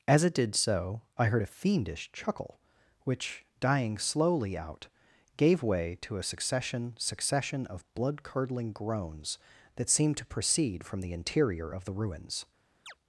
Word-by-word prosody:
As 145 +4 +9
it 180 -1 +4
did 120 -8 +2
so 100 0 +2 0.2
I 120 - +5
heard 115 0 +3
a 100 - -6
fiendish 190 -2 0
chuckle, - - -6 0.4
which, - - -3
dying 125 -5 +2
slowly 150 - +2
out, 75 -1 -10 0.5
gave 165 +2 +6
way 90 -5 0
to - - -6
a - - -5
succession 120 -2 -2
succession 140 0 0
of 90 0 -12
blood 135 +6 -2
curdling 125 -4 -3
groans 100 -8 -5 0.4
that 120 - -4
seemed 150 -1 +6
to 130 - -5
proceed 115 - +2
from 95 0 -7
the 90 -1 -6
interior 85 - 0
of 95 -1 -8
the 100 - -7
ruins. 100 -6 -4
115 Hz, 150 wpm, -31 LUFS, 95-140 Hz, 0.5 s, As